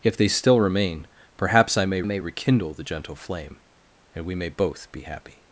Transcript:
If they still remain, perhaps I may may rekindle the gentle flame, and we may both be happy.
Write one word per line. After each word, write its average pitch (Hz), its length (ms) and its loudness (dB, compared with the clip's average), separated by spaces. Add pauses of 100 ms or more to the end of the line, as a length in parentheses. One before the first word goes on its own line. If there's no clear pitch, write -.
If 110 140 2
they 104 100 4
still 123 320 4
remain, 92 480 0 (300)
perhaps 113 400 4
I 98 80 2
may 95 180 0
may 101 140 -2
rekindle 90 560 0
the 76 100 -12
gentle - 320 -8
flame, 80 440 -10 (540)
and 82 120 -8
we 92 80 -6
may 87 160 -4
both 78 420 -4
be 76 100 -12
happy. - 500 -16